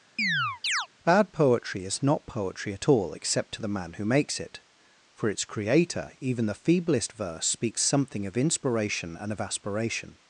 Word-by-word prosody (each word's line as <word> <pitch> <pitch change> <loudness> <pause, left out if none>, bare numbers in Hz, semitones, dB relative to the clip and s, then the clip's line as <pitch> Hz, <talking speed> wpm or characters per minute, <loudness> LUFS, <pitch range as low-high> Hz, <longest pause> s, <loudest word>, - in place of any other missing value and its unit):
Bad 195 +4 +5
poetry 120 - +2
is 105 +8 -3
not 145 +3 +2
poetry 100 0 -6
at - - -8
all - - +4
except - - -1
to - - -11
the 105 -2 -3
man 85 -3 -7
who 105 - -7
makes 135 +6 +2
it. - - -12 0.5
For - - -2
its - - -1
creator, 140 - +1
even 125 -5 -2
the 105 - -2
feeblest 165 - +1
verse 80 -2 -4
speaks 115 -3 +1
something 135 -8 +2
of 100 - -7
inspiration 115 - 0
and 105 0 -8
of 110 - -6
aspiration. 105 +2 -4
115 Hz, 165 wpm, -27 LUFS, 100-140 Hz, 0.5 s, Bad